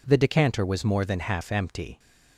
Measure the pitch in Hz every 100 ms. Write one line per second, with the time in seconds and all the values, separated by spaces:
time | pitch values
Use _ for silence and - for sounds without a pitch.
0 | 135 135 135 - 143 117 95 95 107 101
1 | 98 92 82 90 - 104 95 - - -
2 | _ _ _